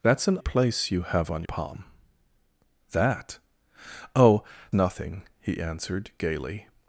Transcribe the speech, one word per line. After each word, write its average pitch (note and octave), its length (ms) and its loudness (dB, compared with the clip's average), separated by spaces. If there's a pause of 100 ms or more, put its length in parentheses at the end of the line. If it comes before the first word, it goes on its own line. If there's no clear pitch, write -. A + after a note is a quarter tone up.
That's A#2+ 240 4
an F#3+ 100 2
place - 540 0
you F2+ 120 0
have E2+ 280 -2
on E2 120 -4
palm." - 420 -8 (1080)
"That? A#2 480 -2 (760)
Oh, A2+ 280 8 (280)
nothing," F#2 560 -2 (140)
he - 180 -4
answered, E2 580 -8
gaily. D#2+ 500 -6 (200)